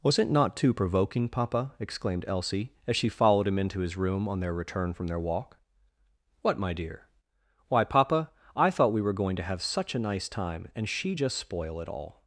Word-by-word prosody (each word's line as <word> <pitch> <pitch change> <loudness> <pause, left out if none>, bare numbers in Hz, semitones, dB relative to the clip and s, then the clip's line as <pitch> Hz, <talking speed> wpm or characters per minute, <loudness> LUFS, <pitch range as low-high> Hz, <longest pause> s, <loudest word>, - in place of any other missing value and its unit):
"Was 145 +2 +5
it 220 - +4
not 145 -2 +4
too 130 -4 +5
provoking, 100 +5 +1
papa?" 120 +2 -1
exclaimed 95 -4 -4
Elsie, 100 +6 -2
as 120 -1 +2
she 120 - +3
followed 105 -2 +5
him 95 -1 +1
into 95 0 -2
his 90 0 -3
room 95 +2 -1
on 100 -2 -3
their 90 -1 -2
return 85 +1 -3
from 90 0 -6
their 85 0 -3
walk. 85 0 -4 0.8
"What, - - +2
my 95 -3 -2
dear?" 80 -2 -9 0.6
"Why, - - +5
papa, 155 +4 +4 0.3
I 180 - +6
thought 180 - +4
we 110 -1 +1
were 105 0 +1
going 95 -1 -1
to 90 - -4
have 90 0 -5
such 190 - -1
a - - 0
nice 100 -4 -2
time, 85 -6 -6
and 110 -2 -4
she 190 - -1
just 140 -8 0
spoil 80 -2 -5
it 85 - -9
all." - - -9
100 Hz, 210 wpm, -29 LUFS, 90-120 Hz, 0.8 s, I